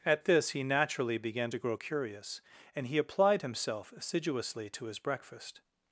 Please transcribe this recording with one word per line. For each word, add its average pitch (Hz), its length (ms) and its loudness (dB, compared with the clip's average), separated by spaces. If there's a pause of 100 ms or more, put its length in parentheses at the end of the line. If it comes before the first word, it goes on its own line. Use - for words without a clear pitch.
At 151 200 4
this 165 260 6
he 139 120 -2
naturally 135 540 2
began 117 340 -2
to 123 80 -4
grow 113 180 -2
curious, 107 680 -6 (360)
and 120 120 -6
he 147 100 0
applied 196 440 4
himself 110 500 -6
assiduously 131 800 -4
to - 160 -10
his 107 140 -8
breakfast. - 640 -8 (300)